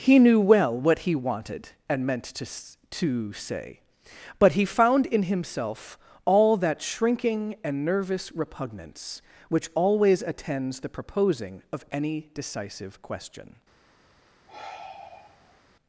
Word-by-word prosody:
He 265 +1 +8
knew 240 -3 +9
well 200 - +6
what 160 +6 +2
he 180 - +1
wanted 125 -7 -6
and 135 -4 -2
meant 130 -3 -3
to - - -10
to 120 - -6
say, - - -10 0.6
but 195 -2 +7
he 200 +2 +2
found 240 +6 +4
in 225 - +1
himself 175 - -5 0.3
all 215 +4 +6
that 170 -6 -1
shrinking 225 -3 -2
and 140 0 -4
nervous 190 +1 -2
repugnance 130 - -9 0.3
which 165 0 -1
always 195 +2 +3
attends 135 -5 -6
the - - -9
proposing 130 - -3
of 145 - -8
any 155 +2 -5
decisive 100 -7 -10
question. - - -13
165 Hz, 115 wpm, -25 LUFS, 130-205 Hz, 0.6 s, knew